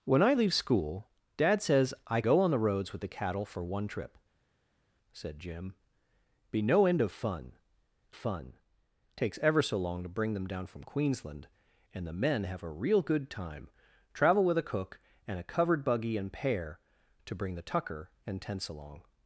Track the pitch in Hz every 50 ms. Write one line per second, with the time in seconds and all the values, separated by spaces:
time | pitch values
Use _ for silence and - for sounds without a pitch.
0 | _ - 131 139 185 240 285 247 226 190 - - - - 131 98 78 76 80 101
1 | - _ _ _ _ _ _ - 151 175 208 208 - - 147 135 131 127 - _
2 | _ - 113 117 110 113 139 180 196 175 151 117 110 104 98 98 98 - - 87
3 | 101 95 - - 104 92 90 98 104 - - 87 87 87 95 101 104 101 - 104
4 | 69 - _ - _ _ _ _ _ _ _ _ _ _ _ _ _ _ _ _
5 | _ _ _ - - 82 76 73 85 87 80 85 92 95 92 _ _ _ _ _
6 | _ _ _ _ _ _ _ _ _ _ - 110 107 110 151 202 202 180 175 165
7 | 117 95 - - - 110 90 78 62 64 - _ _ _ _ _ _ _ _ _
8 | _ _ - - - 117 98 82 67 64 - _ _ _ _ _ _ _ _ _
9 | _ _ _ - 123 107 - - 147 156 156 156 143 - - 98 92 87 87 90
10 | 90 87 90 110 110 110 107 98 95 92 95 92 92 - - 147 139 - - 143
11 | 147 143 131 - - 78 73 73 71 - _ _ _ _ _ _ _ _ - 95
12 | 90 82 80 90 117 151 147 110 98 90 92 90 - 82 76 78 107 170 214 202
13 | 160 - 156 147 135 - - - 90 82 76 - - - _ _ _ _ _ _
14 | _ _ _ - 143 160 185 208 190 180 165 165 - - - 98 92 - - -
15 | _ _ _ _ _ - 98 90 87 - - - 170 170 170 151 135 131 120 113
16 | 110 113 110 104 98 95 - - - 135 120 92 82 78 80 _ _ _ _ _
17 | _ _ _ _ _ - 110 90 101 92 90 85 - - - 175 - - 82 78
18 | 78 _ _ _ _ 113 98 95 - - 104 95 - - 80 73 73 71 73 73
19 | - _ _ _ _